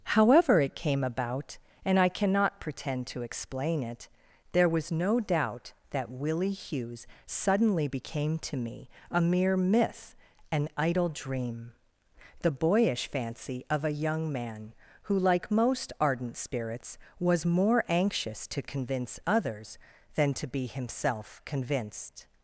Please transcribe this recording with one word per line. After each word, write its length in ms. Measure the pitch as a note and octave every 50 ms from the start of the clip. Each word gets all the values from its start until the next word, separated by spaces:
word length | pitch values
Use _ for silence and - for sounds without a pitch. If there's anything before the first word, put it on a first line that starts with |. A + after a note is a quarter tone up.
| -
However 560 | - - A3 G#3+ A3 C4 E4 F4 - A3 E3
it 160 | C#3 - -
came 280 | - - D#3 C#3 C#3 C3+
about, 540 | B2+ A#2 - B2 A#2+ B2 C#3 - - - - _ _ _ _ -
and 140 | F#3+ F#3+ F#3+
I 100 | F3+ F3+
cannot 500 | - - G#3 F#3+ F#3+ G3+ G3+ - - -
pretend 480 | - D#3 - - - C#3+ C3 B2+ B2
to 140 | - - B2+
explain 600 | A#2+ A#2 - - - - - C3 C3+ D#3+ E3+ D3+
it, 260 | B2 A#2 A#2+ - - - _ _ _ _ _ _ _ -
there 180 | - F3+ F3+ E3+
was 220 | E3 E3 D3 -
no 280 | E3 D#3+ F3 G3 A3 B3
doubt 540 | G#3+ - F3+ D#3+ C3+ A2+ G#2+ B2 _ - - _ _ _
that 200 | - C#3 B2 G#2
Willie 400 | B2+ B2+ C#3+ D3+ D#3+ E3 F#3 G3
Hughes 560 | G3 F#3+ - - D3+ C3 A#2 A#2 A#2+ A#2 - - - - _
suddenly 640 | - - - - G3+ F#3+ G3 A3+ A3 G3 E3+ D3+
became 520 | C#3 C#3 C3 - - - D3+ D3 D3+ D#3+ D#3
to 180 | - - -
me 320 | C3 A#2+ A#2 A#2 A2 B2 - - - - -
a 100 | - F3
mere 340 | E3+ E3+ F3+ F3+ F#3 F#3+ F#3+
myth, 600 | F#3 F#3 F#3 G3+ A#3 G#3 - - - - - - - - _ _ _ - -
an 180 | E3 D3 D3 D#3 _
idle 320 | - D#3 E3+ E3+ F3+ F3 E3+
dream, 640 | D3 - - C3+ C3+ C3 B2 A#2+ A#2 A#2 A#2 A#2+ - _ _ _ _ _ _ _ _ - - - - -
the 100 | - E3+
boyish 560 | C#3 C3 D#3 D#3+ G3 A3+ A#3+ E3 B2 - -
fancy 580 | - - C3+ A#2+ A2+ A#2 - - - B2+ B2+ - _
of 140 | D3+ D3 D3
a 80 | D#3
young 400 | D3+ D3 D3+ D#3 D#3 D#3+ D#3+ D#3
man 420 | C#3+ B2 A#2+ A#2 A2 G#2+ G#2+ A2 - - - - - - _
who, 140 | - G3+
like 340 | G3 F3+ F#3 F3+ F3+ - -
most 400 | G#3 A3 A3+ B3+ C4 - - - - _
ardent 380 | D#3 C#3+ C3 A#2+ B2 A#2+ A#2+
spirits, 600 | - - - - A#2+ A#2 A2+ A2+ - - - - - - - _ -
was 260 | F3+ F3 F3 E3 D3
more 380 | E3+ E3+ F3+ F#3+ G#3+ A#3 A#3+ -
anxious 600 | - E3+ F3 F#3 G3+ - - - A2 G#2+ - -
to 140 | - - C#3+
convince 580 | - - - C#3 B2+ A#2+ C3+ B2+ B2 - - - -
others 500 | E3 G3+ A3+ F3 C3 G#2+ G#2 A2 - - - - - - - _ _ -
than 180 | - D3 C#3+ C3+
to 140 | - -
be 180 | B2+ - C#3 B2+
himself 760 | A#2+ - C#3 B2+ A#2 - - - C#3 A#2 G#2+ G#2 - - - _
convinced. 800 | - D3 C#3 B2+ A#2+ C#3+ C3 A2 G#2 - - - - _ - - _ _ _